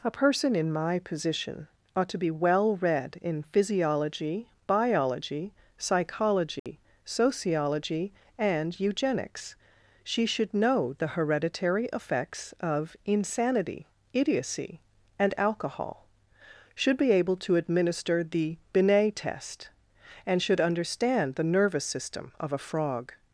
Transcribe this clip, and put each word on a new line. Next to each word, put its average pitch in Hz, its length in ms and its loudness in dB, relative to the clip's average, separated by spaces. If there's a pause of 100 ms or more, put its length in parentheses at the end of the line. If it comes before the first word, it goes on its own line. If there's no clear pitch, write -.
A - 80 0
person 269 440 2
in 160 180 2
my 160 240 0
position 160 680 -4 (280)
ought 185 140 2
to - 80 -6
be 170 140 0
well 180 440 4
read 160 460 0
in 156 220 -4
physiology, 165 1040 0 (160)
biology, 175 880 0 (240)
psychology, 190 1000 -2 (260)
sociology, 160 1040 -2 (240)
and 175 440 -2
eugenics; 208 760 -2 (480)
she - 220 0
should 214 300 -2
know 202 380 2
the 156 200 -4
hereditary 170 800 0
effects - 680 -6
of 156 360 -2 (100)
insanity, 208 840 -2 (220)
idiocy, 185 720 -2 (380)
and 202 180 4
alcohol; - 720 -4 (680)
should 262 240 2
be 269 140 4
able 185 260 4
to 185 180 0
administer 170 680 2
the 160 340 -2 (160)
Binet 202 420 4
test; - 540 -10 (560)
and 180 160 2
should 185 180 2
understand 170 760 0
the 160 80 -2
nervous 175 420 2
system - 540 -8
of 143 140 -4
a 135 40 -2
frog. 135 540 -4 (220)